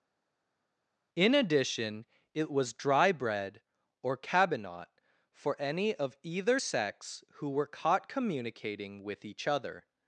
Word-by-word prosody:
In 215 +11 +7
addition, 125 - +2 0.3
it 155 0 -2
was 135 -4 0
dry 140 +10 +5
bread 105 - -3 0.4
or 130 +1 -1
cabinot 110 - +1 0.5
for - - -3
any 180 +10 0
of 140 -2 -4
either 200 +10 +2
sex 270 +6 -2
who 150 - -6
were 145 +1 0
caught 160 +6 +1
communicating 110 - -5
with 100 +1 -9
each 105 -1 -9
other. 145 -1 -2
140 Hz, 120 wpm, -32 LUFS, 110-180 Hz, 0.5 s, In